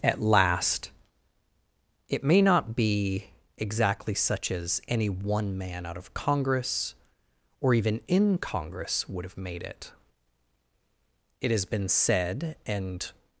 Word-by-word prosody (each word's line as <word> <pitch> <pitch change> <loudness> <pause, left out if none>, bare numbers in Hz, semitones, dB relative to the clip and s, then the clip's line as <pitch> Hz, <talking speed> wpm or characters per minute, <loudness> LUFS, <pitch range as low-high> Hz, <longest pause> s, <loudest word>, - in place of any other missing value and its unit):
At - - +2
last, 95 -5 +4 1.2
it - - -2
may 165 +8 +7
not 175 - +4
be 105 -4 0 0.3
exactly 110 -1 -1
such - - +1
as 85 -2 -1
any 110 -3 0
one 100 +1 -2
man 90 -2 -7
out 85 0 -8
of 90 - -15
Congress, 135 - 0 0.6
or 130 -2 +4
even 110 0 +1
in 190 0 +4
Congress, 90 - -3
would 90 -1 -7
have 95 - -15
made 90 -2 -7
it. - - -11 1.5
It 125 - -1
has 105 -4 +2
been 100 -2 -3
said, 95 - +2
and 95 -3 -5
100 Hz, 125 wpm, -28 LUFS, 90-120 Hz, 1.5 s, may